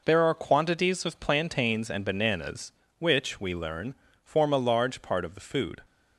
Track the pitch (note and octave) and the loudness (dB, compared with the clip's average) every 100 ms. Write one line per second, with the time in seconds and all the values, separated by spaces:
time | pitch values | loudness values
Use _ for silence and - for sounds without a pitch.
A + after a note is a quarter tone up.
0 | - E3 E3 - - C#3+ D#3+ E3 F3+ F#3 | 4 4 4 2 4 4 4 0 0 0
1 | F3 - - D3 E3 - A#2 A2 A2+ G2 | -6 -6 0 0 0 0 0 0 -2 -4
2 | G2+ F#2+ A2+ F#2 D2 - - _ _ _ | -2 0 0 0 -6 -10 -14 _ _ _
3 | E3 C3+ - - F#2+ F2 D#2+ D#2+ A2+ - | 0 0 0 -8 -6 -4 -6 -6 -10 -12
4 | _ _ _ D#3 D3+ C#3 A#2+ A#2 B2+ - | _ _ _ 0 2 2 2 2 0 -4
5 | - F#2 F2 F#2+ - C#3+ F2 - - _ | -4 -4 -4 -12 -6 -4 -4 -8 -18 _
6 | _ | _